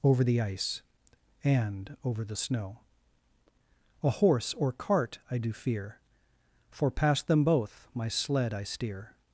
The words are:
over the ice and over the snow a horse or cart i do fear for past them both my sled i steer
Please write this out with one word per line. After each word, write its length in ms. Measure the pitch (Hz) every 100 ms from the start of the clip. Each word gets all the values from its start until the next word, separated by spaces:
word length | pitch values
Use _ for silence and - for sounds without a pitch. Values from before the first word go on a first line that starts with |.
over 200 | 139 127
the 180 | 123 120
ice 400 | 107 95 - - _ _ _ _ _ _
and 520 | 143 135 110 98 98 147
over 200 | 131 110
the 120 | 107 107
snow 440 | - 123 95 117 _ _ _ _ _ _ _ _ _ _ _ _
a 80 | 147
horse 440 | - 202 127 -
or 180 | - 139
cart 480 | - - 196 117 - _
i 80 | 127
do 140 | 113
fear 480 | 107 - 110 98 - _ _ _ _ _ _ _
for 200 | - 139
past 380 | - 151 143 -
them 160 | 156
both 440 | 147 156 104 - -
my 140 | 120 113
sled 460 | - - 139 120
i 100 | 104
steer 500 | 101 - 117 95 107 _ _